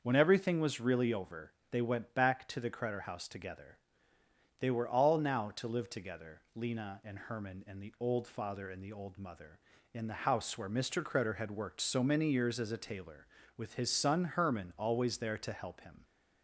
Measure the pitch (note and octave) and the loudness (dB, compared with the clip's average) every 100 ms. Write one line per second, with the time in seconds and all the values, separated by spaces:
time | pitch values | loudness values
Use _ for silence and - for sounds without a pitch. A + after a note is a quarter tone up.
0 | A#2+ C3 D#3 F#3+ F#3+ E3+ D#3 A2+ A#2+ B2 | 6 6 8 8 6 2 2 0 2 4
1 | A#2+ G#2+ F2 E2 D#2 _ _ B2 A#2+ A#2+ | 4 2 -4 -10 -12 _ _ -2 0 0
2 | - - B2+ B2+ - C#3 A#2 - A#2 G2+ | -2 4 4 4 -6 -6 -6 -4 -6 -4
3 | G2 F2 - - F#2+ D#2 C#2 - _ _ | -8 -10 -10 -10 -10 -12 -16 -20 _ _
4 | _ _ _ _ _ _ B2+ A#2+ A#2+ B2 | _ _ _ _ _ _ 0 0 2 6
5 | D3 E3 C#3+ C3 G#2 - A#2+ A#2+ A2 A2 | 6 6 2 0 -2 -6 -2 -2 -4 -8
6 | F#2 E2 D#2+ D#2 _ A2+ A#2+ A2+ G#2 G2 | -10 -10 -12 -16 _ -6 -4 -4 -6 -10
7 | G#2+ G2 - A2+ G2+ F#2 G2+ F#2+ G2+ - | -12 -12 -8 -8 -6 -10 -12 -12 -12 -4
8 | B2 B2 A#2 - G#2 G2+ G2 F#2 G2 G#2 | 0 0 -2 -6 -6 -6 -8 -8 -10 -8
9 | G2 F#2 F#2+ E2 D#2 E2 _ - _ B2 | -10 -10 -12 -12 -18 -20 _ -20 _ -8
10 | A2+ G2+ C#3+ A#2+ - - G2 A#2 C3+ F3+ | -6 0 2 2 0 -6 0 0 0 -2
11 | D3+ C#3 A2 G2+ G#2+ G#2 G2 - - C3 | 2 2 2 0 -4 -4 -6 -4 0 2
12 | B2+ D3+ D#3 C3 A#2+ A#2 G#2+ A2 - G2+ | 4 4 4 4 2 0 -4 -4 -6 -8
13 | E2 D2 - - - - A2+ - A#2+ - | -10 -16 -20 -20 -20 -10 -8 -4 0 2
14 | C#3+ E3 F3 F3 E3 A2+ F2+ - A2 A#2 | 4 2 0 0 2 0 -4 -4 0 2
15 | B2 - A2 A2 - - F#2 - - D#2 | 2 0 -4 -4 -6 -6 -10 -12 -18 -20
16 | - _ _ _ | -20 _ _ _